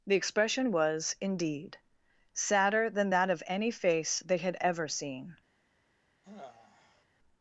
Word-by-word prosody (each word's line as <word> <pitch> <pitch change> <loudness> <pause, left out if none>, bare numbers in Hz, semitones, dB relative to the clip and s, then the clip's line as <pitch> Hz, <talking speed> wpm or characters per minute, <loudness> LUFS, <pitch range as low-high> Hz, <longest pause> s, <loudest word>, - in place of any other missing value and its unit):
The 200 - +4
expression 220 +6 +1
was 155 -1 0
indeed 175 -4 -4 0.6
sadder 205 +3 +3
than 200 -2 0
that 185 0 +4
of 180 -4 -1
any 200 +5 -2
face 170 -8 0
they 185 +1 +1
had 180 +1 -3
ever 170 -3 0
seen. 145 +2 -7
185 Hz, 115 wpm, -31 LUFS, 160-200 Hz, 0.6 s, The